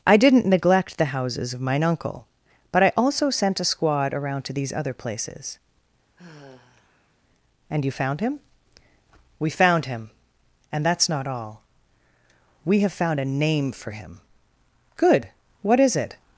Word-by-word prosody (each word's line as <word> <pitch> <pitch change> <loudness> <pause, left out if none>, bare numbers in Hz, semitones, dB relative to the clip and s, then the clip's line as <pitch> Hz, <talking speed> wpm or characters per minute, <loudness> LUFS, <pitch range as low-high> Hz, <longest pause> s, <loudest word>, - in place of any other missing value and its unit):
I 205 +3 +8
didn't 260 0 +6
neglect 185 0 +3
the 160 - +2
houses 130 -2 -4
of 125 - -10
mine 135 +3 0
uncle, 165 -2 -3 0.5
but 180 +2 +5
I 190 - +6
also 280 +5 +2
sent 195 -7 0
a 180 - -3
squad 145 -5 0
around 140 -1 -5
to 135 - -8
these 140 -1 -5
other 150 -4 -5
places." 115 -3 -8 2.1
"And 150 -2 -2
you 135 - -2
found 135 +2 -3
him?" 260 +7 -3 1.0
"We 155 +1 -1
found 170 -3 +4
him. 115 -4 -9 0.6
And 150 +1 -3
that's 175 +1 +3
not 140 -4 -3
all. 110 -5 -9 1.0
We 200 +5 +3
have 200 -3 +1
found 165 -4 -2
a 135 - -2
name 140 0 -1
for 120 -4 -12
him." 105 0 -15 0.8
"Good! 345 +1 +4 0.3
What 235 +5 +4
is 270 -2 +5
it?" - - -4
155 Hz, 150 wpm, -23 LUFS, 135-190 Hz, 2.1 s, I